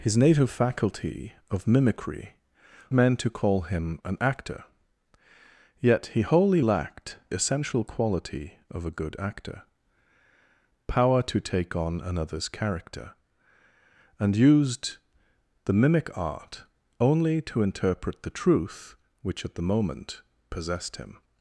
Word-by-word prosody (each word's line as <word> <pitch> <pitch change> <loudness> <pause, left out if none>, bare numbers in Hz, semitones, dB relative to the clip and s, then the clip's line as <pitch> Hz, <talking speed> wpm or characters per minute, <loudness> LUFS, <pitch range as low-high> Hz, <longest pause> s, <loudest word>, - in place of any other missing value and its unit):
His 115 -1 +1
native 140 0 +7
faculty 120 -5 -3 0.2
of 95 -2 -4
mimicry 120 -1 +1 0.6
men 125 0 +6
to 120 0 -2
call 100 -3 0
him 80 -3 -5
an 95 +2 -5
actor, 135 +2 -2 1.2
yet 120 -2 +3
he 115 - +3
wholly 175 - +5
lacked 110 -7 -1
essential 130 +5 0
quality 90 - -4 0.2
of 85 - -9
a 80 - -8
good 80 -1 -6
actor, 100 +1 -9 1.2
power 125 +1 +4
to 105 -4 -2
take 90 -2 -3
on 85 0 -3
another's 85 -4 -5
character, - - -7 1.0
and 100 0 +1
used 140 -1 +5 0.7
the 100 - +1
mimic 145 +8 +3
art - - -7 0.4
only 160 +4 +3
to 120 -6 -3
interpret 95 -2 -2
the - - -10
truth - - 0 0.3
which - - -6
at - - -10
the 85 +2 -3
moment 105 -4 -3 0.3
possessed 85 +1 -6
him. - - -16
110 Hz, 120 wpm, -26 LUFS, 90-130 Hz, 1.2 s, native